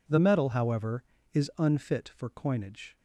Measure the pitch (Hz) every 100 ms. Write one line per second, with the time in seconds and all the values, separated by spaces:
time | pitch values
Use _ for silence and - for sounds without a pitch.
0 | _ 156 185 202 135 123 117 113 110 120
1 | _ _ _ 151 143 - 156 147 - 127
2 | - _ 123 - 147 123 98 104 - _